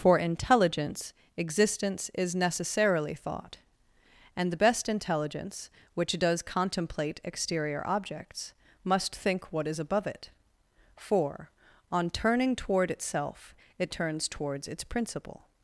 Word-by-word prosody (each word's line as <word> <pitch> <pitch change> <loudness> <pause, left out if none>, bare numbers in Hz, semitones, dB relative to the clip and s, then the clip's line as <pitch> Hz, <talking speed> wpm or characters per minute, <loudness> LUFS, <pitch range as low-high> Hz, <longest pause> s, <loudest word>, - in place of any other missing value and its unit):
For 180 -2 +9
intelligence 170 - +3 0.2
existence 200 +4 +2
is 180 -1 0
necessarily 180 -1 +2
thought 155 - -9 0.8
and 180 0 0
the 175 - -3
best 230 +3 +5
intelligence 185 -2 -3 0.2
which 175 +2 +1
does 170 -1 +3
contemplate 180 -5 -2
exterior 155 -4 -2
objects, 195 +2 -4 0.3
must 190 0 +2
think 190 -4 -1
what 155 -1 -1
is 155 +1 -2
above 195 +6 0
it; - - -9 0.7
for, - - 0 0.4
on 175 -1 +1
turning 245 +7 +3
toward 190 -5 +2
itself, 155 -2 -4 0.2
it 180 - -2
turns 160 -2 -1
towards 140 -1 -5
its 155 - -7
principle. 235 -2 -6
180 Hz, 120 wpm, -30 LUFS, 160-195 Hz, 0.8 s, For